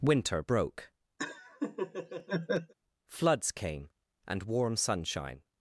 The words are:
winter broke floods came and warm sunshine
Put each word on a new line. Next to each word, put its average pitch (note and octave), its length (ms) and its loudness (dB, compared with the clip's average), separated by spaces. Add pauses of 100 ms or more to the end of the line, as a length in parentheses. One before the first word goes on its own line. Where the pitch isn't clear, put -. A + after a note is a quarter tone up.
winter C3 380 4
broke F2+ 540 0 (2250)
floods D#3+ 440 2
came D2+ 380 -6 (360)
and F#2+ 160 -2
warm A2+ 340 0
sunshine D#2+ 680 -2 (200)